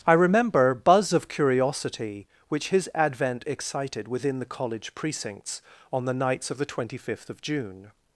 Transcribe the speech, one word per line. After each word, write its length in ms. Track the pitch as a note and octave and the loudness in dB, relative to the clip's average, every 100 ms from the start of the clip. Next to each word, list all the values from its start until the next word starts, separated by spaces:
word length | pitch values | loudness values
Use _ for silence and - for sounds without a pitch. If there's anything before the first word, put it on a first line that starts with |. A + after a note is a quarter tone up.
| - | 6
I 60 | |
remember 600 | E3 F3+ G#3+ A#3+ D3 B2+ | 6 6 4 4 4 4
buzz 400 | B2 F3 F#3+ F#3 | 4 6 6 6
of 140 | E3 - | 0 -2
curiosity 1000 | - C#3 B2+ C3 - C3 - A2 G2+ - _ _ | 0 2 4 2 -2 -8 -6 -8 -8 -14 _ _
which 200 | D3+ - | -4 0
his 200 | F#3+ - | 0 0
advent 480 | D#3+ D3+ A#2+ C3+ B2 | 0 0 2 -2 -2
excited 640 | D3 C3 - C#3+ C#3 A#2 G#2 | -6 -6 -6 -6 -6 -6 -4
within 320 | B2 C#3 C3 | -2 -2 -2
the 60 | |
college 500 | A#2+ - B2+ A2 - | -8 -6 -6 -6 -10
precincts 680 | - D#3+ D3+ A2 G2 - - _ - _ | -8 -6 -6 -8 -10 -12 -14 _ -20 _
on 120 | C3 | -2
the 80 | B2+ | -2
nights 360 | B2+ C3 C3 - | 0 0 -2 -4
of 80 | C3+ | -6
the 80 | |
twenty 320 | C#3+ - A#2 B2+ | -6 -4 -6 -8
fifth 320 | - G#2 - | -8 -8 -10
of 100 | A2 | -12
June. 480 | - D3+ G#2+ F#2+ G2+ _ _ | -6 -6 -6 -12 -20 _ _